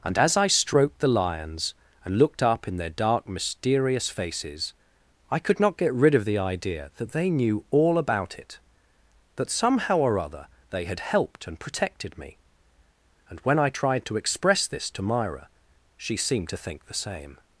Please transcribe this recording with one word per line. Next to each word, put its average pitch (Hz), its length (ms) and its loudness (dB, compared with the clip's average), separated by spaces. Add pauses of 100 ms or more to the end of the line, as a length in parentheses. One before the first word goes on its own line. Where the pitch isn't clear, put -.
And 92 140 -2
as 147 180 4
I 202 120 4
stroked - 520 2
the 147 80 2
lions 82 640 -2 (300)
and 95 140 -2
looked 151 240 4
up 113 260 2
in 95 100 -4
their 85 120 -4
dark 110 400 0
mysterious 131 800 -2
faces, 82 640 -8 (560)
I 156 100 0
could - 200 2
not 202 180 2
get 165 160 2
rid 139 220 6
of 107 100 2
the 104 140 0
idea 92 580 -4
that 113 140 -8
they 175 180 -2
knew 117 400 0
all 160 280 4
about 113 380 -2
it, - 240 -18 (760)
that - 160 -4
somehow 233 460 2
or 123 220 4
other 73 280 -8 (240)
they 90 140 -4
had 90 140 -4
helped - 480 -2
and 82 120 -10
protected - 580 -6
me, 69 200 -16 (920)
and - 140 -14
when 143 160 4
I 143 100 4
tried 131 360 0
to 107 120 -4
express - 500 0
this - 240 -8
to - 100 -8
Myra 101 460 -2 (480)
she - 220 -6
seemed 98 320 -2
to 90 80 -6
think - 300 -12
the - 60 -14
same. 73 480 -10 (200)